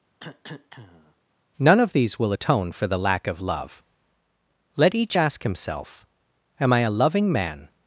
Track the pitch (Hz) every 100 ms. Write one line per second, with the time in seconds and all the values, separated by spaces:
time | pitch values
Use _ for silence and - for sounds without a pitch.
0 | _ _ 160 - - 147 _ - 98 85
1 | _ _ _ _ _ - 139 208 233 147
2 | 113 - 110 98 - 123 90 - 101 92
3 | 98 92 - 87 92 78 65 - _ _
4 | _ _ _ _ _ _ _ - 175 226
5 | 233 185 156 - 113 90 - 76 - -
6 | _ _ _ _ _ _ 131 123 113 104
7 | 143 202 208 131 87 73 73 _